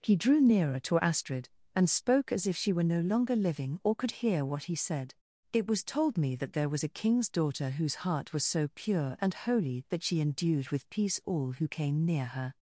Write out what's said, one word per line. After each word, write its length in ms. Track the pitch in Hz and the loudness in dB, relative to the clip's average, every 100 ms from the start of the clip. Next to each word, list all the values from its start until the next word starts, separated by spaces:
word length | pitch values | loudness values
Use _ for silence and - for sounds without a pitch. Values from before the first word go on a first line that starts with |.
He 120 | - | 4
drew 260 | 190 240 302 | 4 6 6
nearer 380 | 254 208 151 131 | 8 6 4 0
to 180 | - 165 | 0 2
Astrid, 500 | 170 160 - 131 131 _ - | 2 0 -4 -8 -8 _ -6
and 140 | 190 180 | 2 2
spoke 420 | - - 269 - | 2 2 2 2
as 160 | 196 196 | -2 -2
if 100 | 175 | -2
she 160 | - | 0
were 100 | 175 | 2
no 180 | 170 170 | 2 2
longer 340 | 175 226 247 | 0 0 0
living 440 | 240 190 151 135 160 | 0 0 -2 -4 -2
or 120 | 208 | -2
could 160 | 220 240 | 0 -4
hear 320 | - 233 170 | -2 0 0
what 200 | 135 143 | 0 -4
he 120 | - | -4
said.' 380 | 165 - 151 131 - _ _ _ | -6 -4 -4 -6 -14 _ _ _
It 140 | 226 202 | -2 0
was 160 | 214 | -2
told 340 | - 285 311 180 | -2 0 0 2
me 180 | 139 127 | 0 -2
that 160 | 135 | -4
there 160 | 151 147 | -2 -2
was 140 | 147 | -2
a 60 | 151 | -4
King's 400 | - 220 240 233 | -2 0 2 0
daughter 420 | 175 156 - 135 | 0 0 -2 -4
whose 240 | 139 156 | -2 -2
heart 380 | - 180 151 - | -2 -2 -2 -2
was 100 | 151 | -4
so 260 | - 165 147 | -2 -2 -2
pure 440 | - - 185 135 - | -4 -2 0 -2 -2
and 140 | 190 | -4
holy 520 | - - 240 143 123 - | -2 -2 0 0 -4 -4
that 120 | 165 | -6
she 200 | - 165 | -2 0
endued 480 | 151 139 170 151 131 | 0 0 0 0 0
with 200 | 143 - | -4 -4
peace 320 | - 202 - | -4 -2 -4
all 260 | - 170 131 | -4 -2 -2
who 160 | 127 | -2
came 400 | 156 - 143 147 | -4 -2 -2 0
near 220 | 165 160 123 | 0 0 -2
her. 260 | 131 131 - _ | -6 -8 -10 _